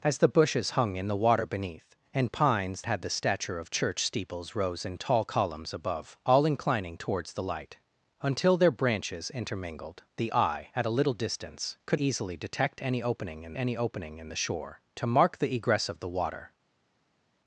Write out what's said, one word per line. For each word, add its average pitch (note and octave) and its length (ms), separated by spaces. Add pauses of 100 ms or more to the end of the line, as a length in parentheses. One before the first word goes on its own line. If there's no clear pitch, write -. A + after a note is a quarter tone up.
As D3+ 140
the D#3+ 100
bushes D3+ 440
hung A2 240
in F#2 120
the G#2 140
water A2+ 240
beneath, F#2 500 (160)
and C3 200
pines G2+ 540
had G#2 160
the G2 80
stature G2 500
of E2+ 120
church - 300
steeples F2+ 540
rose F#2 300
in F#2 120
tall A#2 280
columns D#2+ 480
above, D#2+ 520
all C3+ 200
inclining A#2 520
towards F#2 360
the G2+ 100
light, E2 340 (440)
until D#3+ 340
their E3+ 160
branches G#2 600
intermingled, F2+ 720 (120)
the A2+ 180
eye, D#2+ 440
at A#2 80
a A2+ 100
little C#3 180
distance, G2+ 720
could D#3 140
easily A#2 380
detect - 440
any B2+ 220
opening F2+ 400
in D#2+ 120
any B2 220
opening F2+ 400
in D#2+ 120
the D#2 120
shore, D2 400 (140)
to - 100
mark C3+ 320
the C3 180
egress G#2+ 360
of F2 80
the F#2 100
water. F2 440 (920)